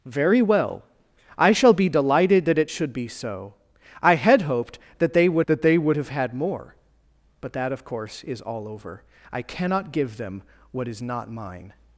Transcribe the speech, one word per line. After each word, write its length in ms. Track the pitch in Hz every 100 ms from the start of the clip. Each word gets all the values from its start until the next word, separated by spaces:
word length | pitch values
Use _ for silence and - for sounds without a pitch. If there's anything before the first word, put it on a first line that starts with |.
"Very 360 | 131 127 156 240
well; 420 | 214 208 110 92 _ _ _ _ _ -
I 140 | 175
shall 220 | 220 254
be 160 | 185 190
delighted 560 | 147 139 143 185 196
that 120 | 160 156
it 140 | 151
should 240 | - 151
be 140 | 123 120
so. 480 | - 120 95 98 _ _ _ _ -
I 140 | 175
had 280 | 165 175 254
hoped 360 | 151 123 120 - - _
that 140 | 165
they 160 | 170 175
would 180 | 165 160
that 140 | 156
they 180 | 160 170
would 200 | 151 151
have 120 | 139
had 240 | 139 127
more, 420 | 127 170 135 - _ _ _ _ _ _ _
but 120 | 139
that 200 | 131 127
of 120 | 131
course 380 | - 120 107 -
is 160 | - 117
all 260 | - 113 107
over. 360 | 107 - - _ _ -
I 120 | 127
cannot 480 | - - 180 185 147
give 260 | 151 131 110
them 260 | 104 98 - _ _
what 180 | 127 120
is 140 | 110
not 280 | 120 120 110
mine." 420 | 113 101 90 92 _ _